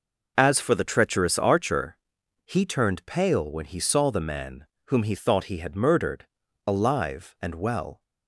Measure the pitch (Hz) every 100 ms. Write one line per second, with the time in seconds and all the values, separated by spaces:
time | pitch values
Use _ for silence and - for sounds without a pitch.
0 | _ _ _ - 135 143 - 104 - -
1 | 107 101 87 - 110 170 - 73 67 -
2 | _ _ _ _ _ 180 196 - 110 87
3 | - 170 190 123 76 78 76 85 - 147
4 | 143 101 80 71 67 65 - _ - 127
5 | 107 98 - 98 - 90 80 87 131 170
6 | 73 69 - _ _ _ - 98 113 139
7 | 78 69 - _ 90 80 104 113 69 -
8 | _ _